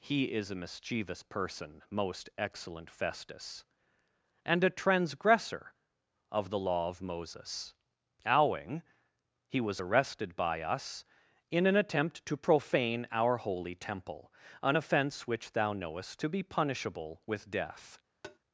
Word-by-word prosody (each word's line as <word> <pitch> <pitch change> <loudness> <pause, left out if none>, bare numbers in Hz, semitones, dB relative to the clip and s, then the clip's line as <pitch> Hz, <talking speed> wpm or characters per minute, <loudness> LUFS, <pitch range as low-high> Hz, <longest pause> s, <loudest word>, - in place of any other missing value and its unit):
He 140 -2 +1
is 105 -3 -2
a 100 - -6
mischievous 95 +4 -5
person, 75 0 -6
most 100 -3 -3
excellent 85 -2 -6
Festus, - - -7 0.8
and 170 +2 +4
a 185 - +7
transgressor 190 +4 +3 0.6
of 105 -3 -1
the 105 - 0
law 90 -3 0
of 90 +1 -11
Moses; 85 -3 -7 0.5
owing 150 +6 +4 0.7
he 130 - 0
was 100 -4 -2
arrested 100 -1 +1
by 80 -1 0
us 80 - -3 0.5
in 170 +3 +4
an 190 +1 +7
attempt 165 -6 +2
to 150 - -3
profane 120 -5 +3
our 115 +2 +4
holy 90 -6 -4
temple, 95 0 -9 0.3
an 140 +4 +5
offense 145 -3 +2
which 115 -1 -4
thou 105 -1 +2
knowest 90 -2 -7
to 155 - -1
be 195 +3 -2
punishable 110 - -3
with 105 -1 -5
death. - - -5
110 Hz, 130 wpm, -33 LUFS, 90-145 Hz, 0.8 s, a